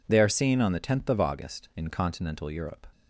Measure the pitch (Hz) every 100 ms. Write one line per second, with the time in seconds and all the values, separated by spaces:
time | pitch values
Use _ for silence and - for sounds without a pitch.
0 | - 110 104 - 135 127 107 85 - 135
1 | 143 113 78 69 62 - - - 80 -
2 | 90 - 85 78 76 80 78 - - _